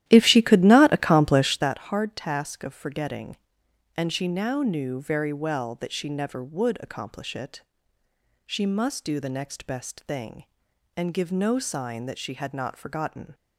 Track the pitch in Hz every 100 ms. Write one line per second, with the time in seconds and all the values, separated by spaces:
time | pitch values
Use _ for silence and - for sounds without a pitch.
0 | _ 226 - 233 226 202 190 247 294 -
1 | - 160 151 139 131 - 143 - - 208
2 | 214 - 226 240 240 - - - 147 147
3 | 147 117 110 - _ _ _ _ _ -
4 | 170 - 180 175 220 285 262 160 131 127
5 | 143 151 151 147 156 143 117 117 - -
6 | 147 143 143 131 127 170 240 196 - -
7 | 107 - - - 131 - _ _ _ _
8 | _ _ _ _ _ - 202 196 254 -
9 | - 147 139 131 143 - - 127 - -
10 | - 143 117 - - _ _ _ _ -
11 | 175 175 170 185 208 254 254 147 123 117
12 | 123 - - 127 139 135 127 - - 156
13 | 156 - - - _